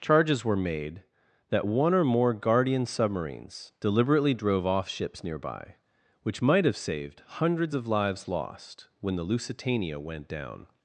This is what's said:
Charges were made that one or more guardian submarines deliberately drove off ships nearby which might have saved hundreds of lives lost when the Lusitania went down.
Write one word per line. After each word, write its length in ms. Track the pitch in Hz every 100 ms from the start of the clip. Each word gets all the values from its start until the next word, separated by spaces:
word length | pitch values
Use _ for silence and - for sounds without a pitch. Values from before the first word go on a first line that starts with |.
Charges 420 | - 156 160 135
were 140 | 110 98
made 460 | 90 78 76 90 _ _ _ _ _
that 180 | 107 101
one 280 | 113 160
or 120 | 185 147
more 260 | 120 123
guardian 540 | 110 113 117 131 131 120
submarines 880 | - 110 98 78 58 58 - - _
deliberately 520 | 107 104 123 151 143
drove 320 | 117 104 98 90
off 220 | 95 95
ships 340 | - 90 -
nearby 540 | 87 78 65 50 50 - _ _ _ _
which 220 | 110 -
might 240 | 123 185 165
have 100 | 98
saved 460 | - 76 71 - -
hundreds 500 | - 165 170 165
of 120 | 143 117
lives 400 | 107 101 92 -
lost 640 | 87 65 - - - - _
when 140 | 98 90
the 80 |
Lusitania 760 | 85 117 - 120 131 120 87 73
went 280 | 76 80 73
down. 380 | 78 65 50 - _